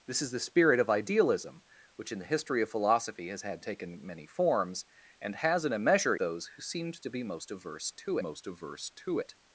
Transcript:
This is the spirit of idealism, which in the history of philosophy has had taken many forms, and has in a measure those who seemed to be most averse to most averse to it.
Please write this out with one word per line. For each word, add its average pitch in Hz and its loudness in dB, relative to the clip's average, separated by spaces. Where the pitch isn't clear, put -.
This 127 -2
is 135 -4
the 123 -4
spirit 156 6
of 113 4
idealism, 107 2
which - -10
in 104 -6
the 90 -10
history 139 0
of 107 0
philosophy 107 0
has 98 -8
had 92 -8
taken 92 -8
many 82 -12
forms, 107 0
and 101 -6
has 160 0
in 135 2
a 107 0
measure 135 4
those 85 -2
who - -18
seemed 165 -8
to 123 -8
be 123 -6
most 92 -8
averse 85 -8
to 185 -4
most 85 -6
averse 85 -10
to 165 -4
it. - -6